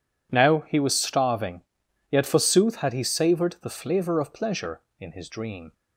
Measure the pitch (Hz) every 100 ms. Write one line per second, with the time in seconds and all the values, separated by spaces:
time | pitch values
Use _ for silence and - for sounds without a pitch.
0 | _ _ _ 123 139 156 - 151 139 -
1 | - 143 127 113 101 90 _ _ _ _
2 | _ 139 139 151 - 180 220 - 139 120
3 | 120 - 160 170 175 - 123 - 120 185
4 | 175 160 143 - 220 196 85 80 _ _
5 | 92 90 85 - 110 95 82 _ _